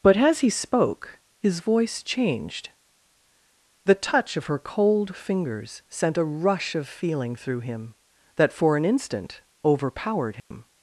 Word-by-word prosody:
But 195 0 +9
as 310 +6 +5
he 260 - +4
spoke 240 +4 0 0.2
his 195 -6 +1
voice 225 +5 +1
changed. 255 -2 -2 1.2
The 195 0 +8
touch 255 - 0
of 160 - -4
her 145 -2 -2
cold 205 - +1
fingers 125 - -5
sent 165 -3 -1
a 170 - +2
rush 170 +5 0
of 155 -4 -3
feeling 135 -6 -4
through 120 +1 -5
him 115 -2 -9 0.4
that - - +5
for 155 -2 +3
an 150 - +1
instant 250 +10 -2 0.2
overpowered 140 - 0
him. - - -17
175 Hz, 145 wpm, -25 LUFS, 140-210 Hz, 1.2 s, But